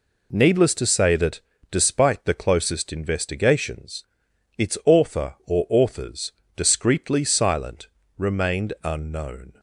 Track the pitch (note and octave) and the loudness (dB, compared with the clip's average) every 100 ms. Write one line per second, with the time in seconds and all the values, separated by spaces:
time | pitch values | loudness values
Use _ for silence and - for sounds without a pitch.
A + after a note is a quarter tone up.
0 | _ _ _ G2 D3 F#3 E3+ - B2 - | _ _ _ 4 4 6 2 2 -2 2
1 | F2+ E2 E2 - _ _ _ F#2 - - | 4 4 0 -4 _ _ _ -2 -2 2
2 | C#3 - - F#2 - F2 - E2 - D#2 | 2 2 -4 -2 2 0 0 -6 -8 -8
3 | D#2 D#2 - C#2 G#2+ D3 - - - - | -6 -6 -6 0 2 2 -2 -12 -16 -18
4 | _ _ _ _ _ - G#2+ - - E3 | _ _ _ _ _ -6 -4 0 4 4
5 | D3+ E2 C#2 - - F2 - A#2 B2+ - | 2 -4 -6 -10 -4 -2 0 2 0 -2
6 | B1+ - - _ _ - F2 - A2+ C#3 | -12 -12 -14 _ _ -4 -2 0 2 0
7 | - D3 C#3+ - G2+ D#2+ B1+ A1+ - _ | 0 -2 0 0 0 0 -4 -14 -20 _
8 | _ - G2 G2 F#2 F2+ G#2 - E2 D#2 | _ -4 -2 0 0 -2 -4 -6 -6 -6
9 | D#2 D#2 C#2+ B1+ B1+ _ | -6 -8 -8 -12 -18 _